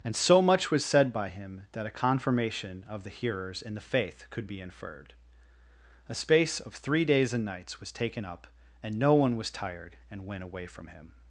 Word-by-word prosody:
And 115 Hz, -3 st, -6 dB
so 180 Hz, +8 st, +7 dB
much 185 Hz, -1 st, +4 dB
was 150 Hz, -2 st, +3 dB
said 140 Hz, -4 st, +4 dB
by 105 Hz, -4 st, -4 dB
him, 95 Hz, 0 st, -14 dB
that 110 Hz, -1 st, -7 dB
a 110 Hz, -, -7 dB
confirmation 115 Hz, -7 st, -1 dB
of 105 Hz, -2 st, -10 dB
the 100 Hz, -, -12 dB
hearers 95 Hz, -4 st, -6 dB
in 110 Hz, -2 st, -10 dB
the 105 Hz, -, -10 dB
faith -, -, -3 dB
could 115 Hz, -3 st, -9 dB
be 100 Hz, -1 st, -10 dB
inferred. 90 Hz, -1 st, -15 dB, 1.0 s
A -, -, -8 dB
space 160 Hz, 0 st, +3 dB
of -, -, -15 dB
three 155 Hz, +4 st, 0 dB
days 135 Hz, -5 st, +3 dB
and 115 Hz, -3 st, -1 dB
nights 90 Hz, -3 st, -10 dB
was -, -, -11 dB
taken 115 Hz, -2 st, -5 dB
up, 85 Hz, -2 st, -14 dB, 0.4 s
and 110 Hz, 0 st, -6 dB
no 140 Hz, +5 st, +5 dB
one 135 Hz, -5 st, +4 dB
was 110 Hz, -, -5 dB
tired 85 Hz, -5 st, -10 dB
and 95 Hz, -1 st, -13 dB
went 100 Hz, -2 st, -9 dB
away 90 Hz, 0 st, -11 dB
from 90 Hz, -, -17 dB
him. -, -, -20 dB
110 Hz, 205 wpm, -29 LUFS, 95-135 Hz, 1.0 s, so